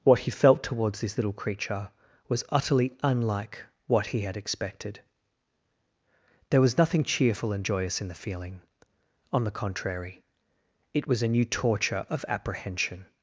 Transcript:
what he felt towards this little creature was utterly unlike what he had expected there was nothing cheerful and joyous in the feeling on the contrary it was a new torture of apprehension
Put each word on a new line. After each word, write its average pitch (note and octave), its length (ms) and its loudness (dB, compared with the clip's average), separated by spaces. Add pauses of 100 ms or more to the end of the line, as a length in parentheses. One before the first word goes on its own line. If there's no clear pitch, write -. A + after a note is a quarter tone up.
what B2+ 180 8
he A#2+ 100 -4
felt C3+ 340 6
towards A2+ 380 -2
this G#2+ 180 -4
little G#2 140 0
creature G2+ 560 -6 (400)
was A#2+ 220 -2
utterly C3 520 0
unlike A2+ 640 -2 (240)
what A2 180 4
he A2+ 140 -4
had G2 160 -6
expected - 640 -8 (1500)
there C3+ 100 6
was B2+ 180 4
nothing D#3+ 240 4
cheerful A#2 500 0
and G2 120 -4
joyous F#2 360 -2
in G2 80 -6
the F2 60 -10
feeling F2+ 460 -10 (720)
on B2+ 100 2
the G#2+ 80 -2
contrary F#2 720 -6 (720)
it D3 160 -2
was A#2 120 2
a A2+ 80 0
new A#2 160 4
torture G#2 640 -2
of - 200 -6
apprehension F#2+ 760 -6 (160)